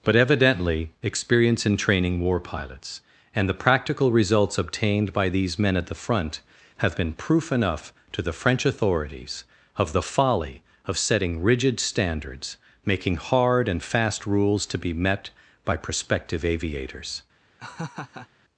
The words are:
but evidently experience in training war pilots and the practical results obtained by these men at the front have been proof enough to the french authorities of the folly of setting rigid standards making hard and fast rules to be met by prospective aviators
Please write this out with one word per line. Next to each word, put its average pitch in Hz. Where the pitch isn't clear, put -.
but 107
evidently 117
experience 117
in 104
training 90
war 87
pilots 71
and 98
the 92
practical 131
results 104
obtained 101
by 98
these 92
men 98
at 85
the -
front 90
have 101
been 82
proof 160
enough 98
to 90
the 80
french -
authorities 76
of 82
the 90
folly 113
of 95
setting 87
rigid 120
standards 76
making 95
hard 123
and 90
fast 113
rules 101
to -
be 87
met 95
by 87
prospective -
aviators 78